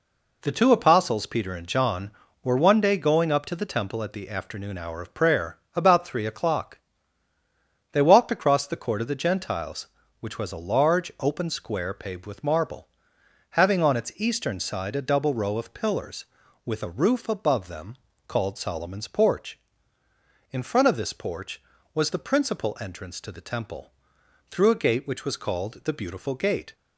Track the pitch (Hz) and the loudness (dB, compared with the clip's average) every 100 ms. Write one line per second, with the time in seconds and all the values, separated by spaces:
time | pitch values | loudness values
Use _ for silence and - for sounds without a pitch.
0 | _ _ _ _ 143 - 254 240 160 180 | _ _ _ _ -6 2 4 6 8 6
1 | - 110 - 117 95 90 87 131 127 90 | 4 -4 -2 -4 -4 -8 -4 0 0 -2
2 | 101 _ _ _ 127 127 170 220 202 202 | -8 _ _ _ -2 4 6 6 2 2
3 | 147 156 165 147 - 170 - - 98 113 | 4 4 2 0 -2 -8 -4 -4 -4 -4
4 | 107 104 101 98 - 101 101 92 85 82 | -6 -8 -6 -8 -6 -10 -8 -8 -8 -8
5 | 87 - 165 135 85 - _ - 180 175 | -10 0 2 2 -2 -10 _ 2 6 4
6 | - 123 107 - 165 147 - - _ _ | 2 -4 -4 -2 -2 -2 -4 -18 _ _
7 | _ _ _ _ _ _ _ _ _ 147 | _ _ _ _ _ _ _ _ _ 2
8 | 143 208 233 - 147 139 - - - 107 | 8 8 8 -2 2 2 0 -8 -4 -4
9 | 117 143 170 190 - 90 78 - - _ | -4 -2 -2 -2 -4 -4 -4 -10 -14 _
10 | _ _ 113 - 98 82 87 117 151 180 | _ _ -10 -6 -6 -6 0 2 4 2
11 | 175 - 135 - 170 - - 101 90 - | -2 -4 -4 -2 -6 -6 -6 -4 -4 -6
12 | 101 90 101 98 143 160 156 - - _ | -8 -8 -10 -6 -2 0 -2 -8 -16 _
13 | _ _ _ _ _ - 190 190 156 120 | _ _ _ _ _ 2 4 4 4 2
14 | - - 226 226 - 95 - 98 95 135 | -4 -4 -4 -2 -4 -4 -6 -4 -4 -6
15 | 131 143 147 123 101 107 - - 220 160 | 0 0 0 0 -2 -2 -6 -4 -2 -2
16 | 78 - - _ _ _ - 110 92 90 | -6 -14 -18 _ _ _ -6 -4 -4 0
17 | 180 247 - 202 156 123 87 80 87 127 | 2 2 -2 0 2 0 -2 -12 -12 -16
18 | _ _ - 117 98 101 - 82 85 98 | _ _ -2 0 0 -4 -6 -6 -6 -10
19 | - - 214 101 - - _ _ _ _ | -6 2 2 2 -8 -18 _ _ _ _
20 | _ _ _ _ _ 127 127 247 269 135 | _ _ _ _ _ -10 2 4 4 2
21 | 92 - 101 85 - - _ _ _ 156 | -4 -6 -8 -6 -10 -14 _ _ _ -2
22 | 151 175 - 277 277 - 110 - 98 90 | -2 -2 0 0 0 -2 -4 -4 -10 -10
23 | 92 - - 95 - 120 110 71 - _ | -12 -12 -12 -14 -6 -6 -6 -12 -14 _
24 | _ _ _ _ _ - 208 226 131 120 | _ _ _ _ _ 2 2 4 0 0
25 | - 127 143 - - 90 101 - - 147 | -4 -6 -6 -6 -4 -4 -4 -6 -6 -4
26 | 87 92 - 131 196 180 - _ _ | -8 -6 -8 -2 -2 -2 -6 _ _